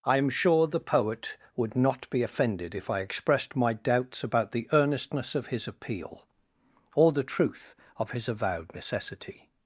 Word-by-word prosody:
I 130 +2 +4
am 135 0 +3
sure 160 +4 +5
the 165 +1 -1
poet 110 -4 0 0.2
would 115 -3 -2
not 130 0 +2
be 125 -2 +1
offended 90 -8 -1
if 95 -2 -8
I 100 - 0
expressed 95 - 0
my 120 -3 +3
doubts 125 +3 0
about 115 -4 +1
the 115 -1 -3
earnestness 145 -3 +2
of - - -2
his - - -4
appeal, - - -9 0.7
or 160 +2 +8
the 140 -2 0
truth - - -2 0.2
of - - -3
his 120 -2 -4
avowed 110 -8 -3
necessity. - - -7
120 Hz, 170 wpm, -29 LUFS, 110-135 Hz, 0.7 s, or